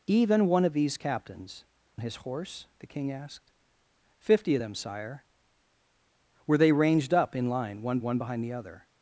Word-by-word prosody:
"Even 215 0 +4
one 180 0 +4
of 170 - +1
these 150 -1 0
captains 100 -9 -8 0.4
his 115 -2 -7
horse?" 155 +9 -10
the - - -18
king 140 -2 -6
asked. 140 +1 -13 0.7
"Fifty 215 -7 +3
of 130 - 0
them, 110 -4 -8
Sire, 105 +7 -9 1.2
were 150 -1 +4
they 160 0 +7
ranged 155 0 +3
up 175 - +3
in 125 -1 -1
line, 115 -5 -5
one 125 +1 -1
one 120 +1 -2
behind 120 -1 -5
the 120 +1 -7
other." 120 -1 -12
135 Hz, 165 wpm, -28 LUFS, 120-160 Hz, 1.2 s, they